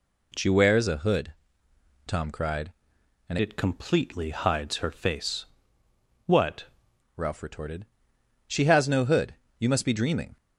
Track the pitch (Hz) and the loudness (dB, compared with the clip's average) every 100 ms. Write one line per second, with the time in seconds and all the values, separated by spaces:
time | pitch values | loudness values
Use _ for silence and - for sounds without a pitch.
0 | _ _ _ - 95 95 101 110 113 76 | _ _ _ -4 2 6 6 6 2 -2
1 | 104 92 - - _ _ _ _ _ _ | 0 -2 -4 -18 _ _ _ _ _ _
2 | - 87 80 - 80 76 82 _ _ _ | -8 -6 -6 -4 -4 -4 -8 _ _ _
3 | _ _ - 87 - - 98 - - 175 | _ _ -6 -4 -2 -2 -4 -4 0 0
4 | - 92 78 76 92 78 73 - 82 - | 0 -6 -8 -2 0 0 -4 -6 -6 -4
5 | 92 76 - - - _ _ _ _ _ | -6 -4 -8 -8 -12 _ _ _ _ _
6 | _ _ - 175 80 - - _ _ _ | _ _ 2 2 2 -6 -20 _ _ _
7 | _ - 80 76 76 - 76 85 104 _ | _ -6 -6 -6 -14 -10 -10 -10 -14 _
8 | _ _ _ _ _ - 143 156 135 135 | _ _ _ _ _ 0 4 4 4 0
9 | 123 151 69 - _ _ 117 135 - 107 | 2 2 0 -10 _ _ 0 0 0 0
10 | 127 139 64 - _ | 0 -2 -6 -16 _